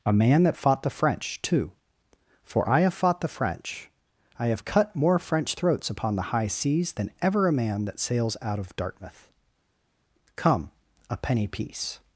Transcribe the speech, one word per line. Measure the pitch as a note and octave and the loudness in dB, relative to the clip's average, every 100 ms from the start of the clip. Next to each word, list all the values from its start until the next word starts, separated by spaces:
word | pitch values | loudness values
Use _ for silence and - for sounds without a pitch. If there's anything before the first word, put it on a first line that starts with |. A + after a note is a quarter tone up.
A | - | 4
man | G#2 A2 D3+ | 4 6 6
that | F3 - | 4 4
fought | C#3 C3+ | 2 2
the | C3+ | -2
French, | - D3+ - - - | 0 0 0 -8 -8
too; | - E3 E2 _ _ _ _ _ _ _ | -2 0 -2 _ _ _ _ _ _ _
for | _ A2 - | _ 0 2
I | C3 | 4
have | F#3 | 2
fought | - F3+ F3 | 2 0 0
the | D#3 | -4
French; | - G#2+ - - - - _ _ _ _ - | -2 -4 -4 -10 -12 -16 _ _ _ _ -4
I | A#2 | -2
have | A2+ | -2
cut | - G#3 G#3+ | 2 2 2
more | - D#3 F3+ | 0 2 2
French | - D#3+ - | 0 -2 -2
throats | - F3+ D#3 - | -2 0 0 -4
upon | - A2 | -4 -2
the | G2+ - | -2 -2
high | A#2 G#2+ | -2 -2
seas | - C#3+ D#3 F3 | -2 0 0 -2
than | - G2+ _ | -4 -6 _
ever | F#3+ G3+ F#3+ | -2 2 2
a | |
man | C#3+ A2+ G#2 | 2 0 -2
that | G#2 - | -4 -6
sails | - A#2+ A2+ - | -4 -2 -2 -4
out | A2+ G#2 | -6 -6
of | F#2+ | -6
Dartmouth. | - F2+ _ F#2 - _ _ _ _ _ _ _ _ _ _ _ - | -6 -8 _ -18 -18 _ _ _ _ _ _ _ _ _ _ _ 0
Come, | E3+ A2 - _ _ _ - | 2 2 -2 _ _ _ -8
a | - | -6
penny | - A#2+ G2+ | -2 -2 -2
piece." | - - - - - _ | -6 -8 -8 -10 -12 _